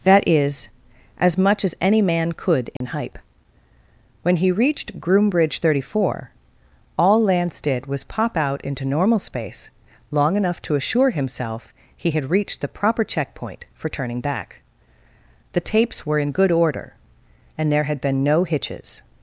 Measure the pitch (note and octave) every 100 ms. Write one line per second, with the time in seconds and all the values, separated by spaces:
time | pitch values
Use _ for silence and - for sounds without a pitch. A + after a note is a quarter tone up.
0 | F#3+ G3 - D#3 C#3+ C#3+ - - - -
1 | - - F3+ F3 F#3+ G#3 F#3 - F#3 A3
2 | F#3+ E3 E3 E3 - C#3+ B2 - B2 D#3
3 | A#2+ - _ _ _ _ _ _ _ _
4 | _ _ F3 F3 F#3 F3+ C4 D4+ - F3+
5 | - G3 G#3 F3+ D#3+ - E3 C#3+ C3 G#3+
6 | F3 G1+ - _ _ _ _ _ _ -
7 | F3+ A3 G#3 F3+ F3 - D3 B2+ C#3 C#3
8 | - - A#3 E3+ C#3+ C#3 C#3 C#3 C3+ C#3+
9 | G3+ A3+ - B2+ G#2+ - - _ _ -
10 | _ D3 D3 G3 F#3+ F3 - D3 - A#3+
11 | C4+ E3+ C3+ - A#2 A2+ - _ _ _
12 | F3 D3+ C3+ F#3+ - - C#3 - G#3 A#3
13 | G#3+ - C#3 - - - - _ D#3 -
14 | B2 A#2+ C3+ A#2+ F2+ - _ _ _ _
15 | _ _ _ _ _ F3 - G#3+ A3+ -
16 | D#3 D3+ D3 C#3 F#3+ E3+ E3 G#2 - -
17 | _ _ _ _ _ - D#3 D3 D3 C#3+
18 | C#3 C3+ C#3+ D#3 F#3 D3+ - - - -
19 | _ _